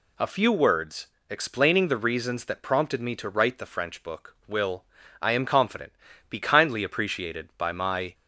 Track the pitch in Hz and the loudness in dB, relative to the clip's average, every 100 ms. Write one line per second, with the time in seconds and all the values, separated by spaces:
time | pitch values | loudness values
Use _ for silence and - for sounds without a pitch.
0 | _ _ 113 - 226 202 127 82 78 - | _ _ -4 2 2 4 4 4 -2 -12
1 | - _ _ - - 120 147 185 180 120 | -16 _ _ -8 -6 2 4 4 2 2
2 | 117 123 120 123 - 101 - 135 156 131 | 2 0 -2 -6 -6 -10 0 0 2 -4
3 | 120 117 104 101 120 123 104 - 85 - | -4 -6 -4 2 2 0 -10 -8 -8 -10
4 | 85 80 - _ - 104 98 92 _ _ | -12 -12 -14 _ -6 -2 -2 -4 _ _
5 | - - 110 123 131 139 117 - 69 _ | -20 -4 -2 0 2 2 2 -4 -16 _
6 | - - _ 107 - 147 160 113 95 - | -20 -20 _ -8 4 4 4 0 -4 -2
7 | 104 - 87 80 78 _ 85 87 95 92 | -4 -4 -6 -8 -12 _ -4 -2 -2 -2
8 | 90 _ | -6 _